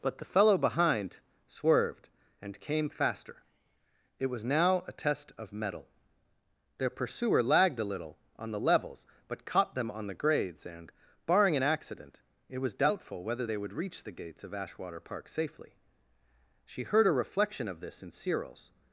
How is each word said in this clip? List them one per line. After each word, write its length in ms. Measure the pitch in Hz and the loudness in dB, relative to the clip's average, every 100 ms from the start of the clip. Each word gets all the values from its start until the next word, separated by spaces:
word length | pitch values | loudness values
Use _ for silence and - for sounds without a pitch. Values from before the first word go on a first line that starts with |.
But 160 | 139 - | -4 -4
the 80 | |
fellow 320 | - 190 214 190 | 0 6 6 6
behind 600 | 131 143 170 117 98 - _ _ _ | 2 2 2 2 -2 -10 _ _ _
swerved 600 | - 156 143 95 - - _ _ _ | 0 4 6 4 -4 -20 _ _ _
and 180 | 107 101 | -12 -10
came 300 | - 156 151 | -4 -2 -2
faster. 540 | - 131 104 - - _ _ _ _ _ _ _ _ | 0 -2 -2 -12 -18 _ _ _ _ _ _ _ _
It 80 | 131 | -4
was 160 | 120 | -2
now 400 | 113 151 175 185 170 | 0 2 4 2 -2
a 40 | |
test 400 | - 151 147 - - | -4 -2 -2 -8 -12
of 160 | 107 | -10
metal. 340 | 107 104 85 - _ _ _ _ _ _ _ _ - | -4 -4 -6 -14 _ _ _ _ _ _ _ _ -4
Their 120 | 127 | -4
pursuer 540 | - 127 - 240 151 | -2 -6 0 4 4
lagged 360 | 117 156 185 117 | 6 4 4 2
a 60 | |
little 320 | 101 95 80 - _ - | -2 -4 -6 -14 _ -10
on 140 | 113 | -6
the 80 | 107 | -2
levels 460 | 131 170 92 69 - _ _ | 4 2 2 -14 -20 _ _
but 180 | 120 | -10
caught 300 | - 196 196 | 0 0 2
them 160 | 131 113 | -2 -4
on 160 | 104 101 | -4 -6
the 80 | |
grades 500 | 90 151 147 95 80 | -2 2 2 0 -6
and, 260 | 87 85 85 _ _ _ | -14 -14 -16 _ _ _
barring 300 | - 185 196 | 0 4 4
an 80 | 147 | 2
accident, 580 | 135 160 - - 71 - _ _ _ | 2 0 -4 -12 -12 -20 _ _ _
it 80 | 131 | -4
was 160 | 131 | -4
doubtful 500 | 101 139 - - 92 | 2 0 0 -6 -8
whether 240 | 95 120 | -4 -4
they 120 | 113 107 | -2 -2
would 160 | 101 | -4
reach 320 | 104 190 - | -6 -6 -8
the 60 | 110 | -12
gates 320 | 92 85 80 | -10 -12 -10
of 100 | 95 | -10
Ashwater 500 | 98 95 - 92 85 | -8 -8 -8 -10 -10
Park 260 | - 90 - | -10 -10 -6
safely. 460 | - 160 - - _ _ _ _ _ _ _ _ _ | -4 -4 -6 -20 _ _ _ _ _ _ _ _ _
She 180 | - - | -12 -8
heard 240 | 120 214 202 | 2 4 6
a 40 | |
reflection 580 | 135 113 - 202 - 110 | 4 0 0 -2 -2 -6
of 120 | 82 | -6
this 220 | 85 - | -10 -10
in 80 | 90 | -12
Cyril's 600 | - 185 147 69 62 - _ _ | -8 -4 -2 -4 -14 -20 _ _